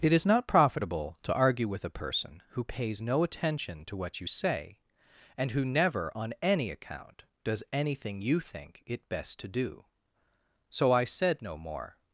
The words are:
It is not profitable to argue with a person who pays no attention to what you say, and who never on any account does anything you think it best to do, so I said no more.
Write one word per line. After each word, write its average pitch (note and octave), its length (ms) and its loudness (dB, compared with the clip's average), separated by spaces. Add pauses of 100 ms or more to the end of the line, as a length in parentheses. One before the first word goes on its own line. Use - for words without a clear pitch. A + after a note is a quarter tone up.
It D#3 100 6
is E3 140 6
not A3+ 220 4
profitable F2 720 4
to - 120 0
argue B2 340 4
with G2 180 -4
a - 60 -4
person - 580 -4
who B2 140 -4
pays A2 360 -4
no A#2+ 240 2
attention D3+ 640 -4
to - 100 -8
what F2+ 240 -4
you F2+ 80 -6
say, F2+ 540 -2 (560)
and C3 160 -2
who C3 140 0
never C3 500 0
on A2+ 260 -6
any E3+ 280 0
account - 540 -12 (200)
does A2 260 -2
anything C3+ 520 -4
you C#3 180 2
think D2 460 -14
it - 240 -8
best E2 300 -6
to G#2+ 100 -10
do, G2+ 340 -4 (880)
so C3 220 4
I B2 120 6
said F3+ 380 0
no E2+ 160 -8
more. D#2 400 -8 (160)